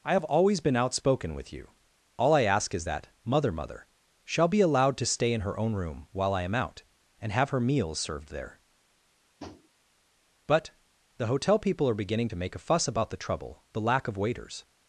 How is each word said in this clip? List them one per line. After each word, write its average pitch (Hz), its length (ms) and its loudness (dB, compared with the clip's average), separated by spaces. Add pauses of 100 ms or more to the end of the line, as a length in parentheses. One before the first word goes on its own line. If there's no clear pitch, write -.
I 151 100 0
have 185 100 2
always 175 380 4
been 139 140 2
outspoken 123 600 2
with 69 180 -10
you. - 160 -14 (480)
All 139 160 4
I 147 80 6
ask 101 320 2
is 85 140 -6
that 76 240 -6 (160)
mother 135 260 0
mother 76 360 -10 (360)
shall - 240 2
be 208 140 2
allowed 139 360 4
to 127 80 -4
stay 117 280 0
in 113 80 -2
her 98 180 -4
own 110 140 0
room 80 400 -6
while 95 200 0
I 92 100 -2
am 92 120 -4
out, 110 280 -6 (360)
and 110 140 -8
have 131 160 2
her 135 100 -2
meals 120 400 0
served 76 300 -8
there. 71 320 -12 (1900)
But 156 240 2 (460)
the 113 100 -2
hotel 190 320 2
people 165 280 0
are 117 60 2
beginning 110 360 -2
to 107 100 -6
make 90 180 -6
a - 40 -10
fuss - 280 0
about 110 220 -2
the 95 80 -10
trouble, - 560 -8
the 110 80 -6
lack 120 260 0
of 98 120 -6
waiters. - 480 -6 (220)